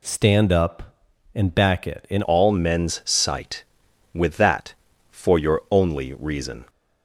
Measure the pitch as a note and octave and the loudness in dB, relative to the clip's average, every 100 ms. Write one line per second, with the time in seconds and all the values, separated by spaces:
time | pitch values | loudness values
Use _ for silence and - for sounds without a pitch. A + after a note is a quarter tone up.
0 | - - G#2+ G#2 G#2 F2 E2+ - - _ | -10 0 4 4 4 2 0 -4 -20 _
1 | _ _ _ A2+ F#2+ F#2+ G2 F2+ - - | _ _ _ -2 0 2 2 0 -6 -12
2 | - G2 - E2+ G#2 G2 E2+ E2+ E2+ - | -6 -4 0 2 4 2 0 0 -2 -6
3 | - - - C#2+ - - _ _ _ _ | -4 -4 -2 -6 -10 -16 _ _ _ _
4 | _ E2 E2+ - G2+ - - - _ _ | _ -4 -4 2 0 0 -8 -20 _ _
5 | _ - - F2 D2+ D#2 _ G2 F#2 C#2+ | _ -4 2 2 2 -2 _ 2 2 -2
6 | C2 C2+ D2 C#2+ C2+ A#1+ A#1+ _ _ _ | -8 -8 -8 -6 -8 -12 -18 _ _ _